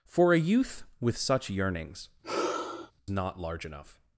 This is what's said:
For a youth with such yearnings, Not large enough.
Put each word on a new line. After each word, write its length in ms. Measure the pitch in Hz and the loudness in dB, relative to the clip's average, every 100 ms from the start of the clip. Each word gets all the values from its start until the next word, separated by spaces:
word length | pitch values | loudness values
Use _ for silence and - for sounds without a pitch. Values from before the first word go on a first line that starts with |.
For 280 | _ - 175 | _ 4 6
a 60 | 170 | 6
youth 460 | 160 226 262 - - - | 6 2 2 -6 -16 -2
with 180 | 120 113 | -2 0
such 320 | - 131 - | 0 0 0
yearnings, 600 | 98 95 82 80 95 - _ - - - - - - - _ - | -2 0 -2 -8 -14 -20 _ -6 -4 -2 -4 -8 -12 -16 _ -6
Not 300 | 98 92 95 | -4 -4 -6
large 260 | 82 82 80 | -8 -8 -10
enough. 340 | 73 71 - _ | -14 -18 -20 _